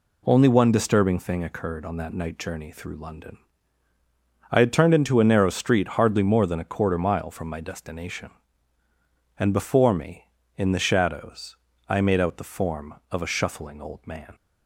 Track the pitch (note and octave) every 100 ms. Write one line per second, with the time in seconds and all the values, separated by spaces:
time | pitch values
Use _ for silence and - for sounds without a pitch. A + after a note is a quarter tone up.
0 | _ _ - B2+ C3+ B2 A#2+ A2 - G#2+
1 | F#2+ F2+ - F2+ E2 - E2+ D#2+ E2 E2
2 | D#2+ G2 E2+ D#2+ - E2 D2+ - - E2
3 | D#2+ D#2+ - - _ _ _ _ _ _
4 | _ _ _ _ _ A2+ A#2+ - E3 D#3+
5 | C3+ B2+ A2 A2 F#2 - - A#2 F2+ -
6 | A2+ G#2 G2 A2+ F#2 E2 E2 - G2+ F2
7 | F#2+ F#2 E2+ - E2 D#2+ D#2+ - - D#2+
8 | F2 - - _ _ _ _ _ _ _
9 | _ _ _ _ G2+ G2 - C3+ B2+ F2+
10 | C#2 F2+ _ _ _ - F#2+ F#2 - G2
11 | F2 D2+ - - - _ _ _ _ G2
12 | G2 F#2 F2 - - - F#2 D2+ D2+ -
13 | _ F2+ E2 - F2+ - D#2 D2+ D2+ D#2+
14 | - D#2 - - _ _